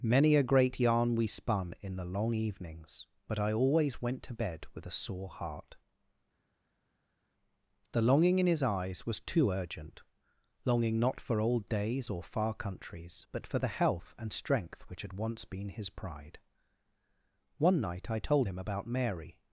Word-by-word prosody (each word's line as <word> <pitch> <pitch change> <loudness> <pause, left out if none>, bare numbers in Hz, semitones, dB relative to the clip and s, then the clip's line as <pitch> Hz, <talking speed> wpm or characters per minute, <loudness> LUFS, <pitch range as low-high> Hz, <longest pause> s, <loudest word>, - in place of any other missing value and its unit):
Many 135 +6 +6
a 145 - +7
great 130 -1 +4
yarn 120 0 +4
we 115 -1 +2
spun 95 -5 +2
in 95 -2 -7
the 90 - -5
long 105 +6 -1
evenings, 90 -8 -5 0.2
but 110 - -3
I 105 +1 +1
always 135 +4 +2
went 125 +2 -3
to 125 - -8
bed 105 -8 -5
with - - -12
a - - -9
sore 95 0 +1
heart. 85 -5 -10 2.2
The 115 - +1
longing 160 +10 +6
in 180 - +4
his 165 -5 +3
eyes 95 -6 -1
was 115 -2 0
too 160 - +3
urgent, 90 -4 -6 0.6
longing 115 -2 +2
not 125 +2 +1
for 110 -3 -1
old 115 -1 +1
days 115 +4 -1
or 85 - -4
far 110 0 -2
countries, 85 -5 -6
but - - -6
for - - -2
the - - -3
health 85 - +1
and 110 -2 -7
strength 115 -10 +1
which 90 - -9
had 100 -2 -10
once 110 +4 -3
been 100 +1 -8
his 100 -1 -4
pride. 75 -6 -12 1.2
One 175 +1 +5
night 90 +1 -5
I 110 - -1
told 140 +1 +2
him 95 -2 -5
about 100 +1 -4
Mary. 120 -9 -3
110 Hz, 170 wpm, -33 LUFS, 95-125 Hz, 2.2 s, a